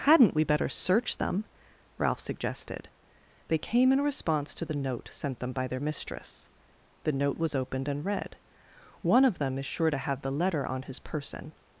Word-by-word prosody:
"Hadn't 280 Hz, -, +8 dB
we 155 Hz, -, +3 dB
better 150 Hz, -1 st, +2 dB
search 215 Hz, +7 st, +4 dB
them?" 200 Hz, +4 st, -1 dB, 0.5 s
Ralph -, -, +1 dB
suggested. -, -, -4 dB, 0.6 s
"They 160 Hz, -, +2 dB
came 250 Hz, +9 st, +4 dB
in 270 Hz, +1 st, +4 dB
response 160 Hz, -, 0 dB
to 170 Hz, -, -3 dB
the 155 Hz, -, -4 dB
note 135 Hz, -4 st, -4 dB
sent 135 Hz, -4 st, -2 dB
them 125 Hz, 0 st, -4 dB
by 130 Hz, 0 st, -1 dB
their 130 Hz, 0 st, -4 dB
mistress. 150 Hz, +2 st, -5 dB, 0.5 s
The 155 Hz, -, +2 dB
note 140 Hz, 0 st, 0 dB
was 165 Hz, -2 st, -1 dB
opened 130 Hz, 0 st, -2 dB
and 145 Hz, 0 st, -2 dB
read. 200 Hz, +2 st, -3 dB, 0.7 s
One 255 Hz, -, +6 dB
of 245 Hz, -10 st, +4 dB
them 135 Hz, -2 st, -1 dB
is 135 Hz, -, -5 dB
sure 160 Hz, +4 st, +1 dB
to 145 Hz, -, -1 dB
have 140 Hz, 0 st, -3 dB
the 135 Hz, -, -2 dB
letter 160 Hz, 0 st, 0 dB
on 130 Hz, 0 st, -3 dB
his 130 Hz, -1 st, -6 dB
person." 150 Hz, +1 st, -5 dB
150 Hz, 190 wpm, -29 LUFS, 135-180 Hz, 0.7 s, Hadn't